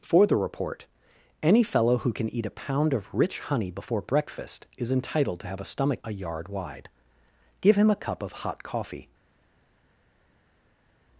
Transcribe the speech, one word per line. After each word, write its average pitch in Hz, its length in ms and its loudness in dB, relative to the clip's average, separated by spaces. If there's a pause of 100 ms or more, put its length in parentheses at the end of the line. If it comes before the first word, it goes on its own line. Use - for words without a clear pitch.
"For 180 240 6
the 165 100 2
report. 95 520 -2 (560)
Any 196 180 6
fellow 123 360 2
who 120 140 0
can 110 180 -4
eat 113 160 -4
a - 120 -8
pound 147 360 0
of 107 200 -4
rich 127 260 2
honey 110 300 -2
before 95 320 -4
breakfast - 640 -4 (120)
is 120 140 -2
entitled 123 500 0
to 90 60 -8
have 90 140 -6
a 95 100 -2
stomach 139 320 -2
a 113 80 -6
yard 85 360 -6
wide. 87 420 -8 (720)
Give 196 160 6
him 214 140 6
a - 60 2
cup - 280 -6
of 92 80 -10 (120)
hot 90 200 -6
coffee." 101 440 -8 (2000)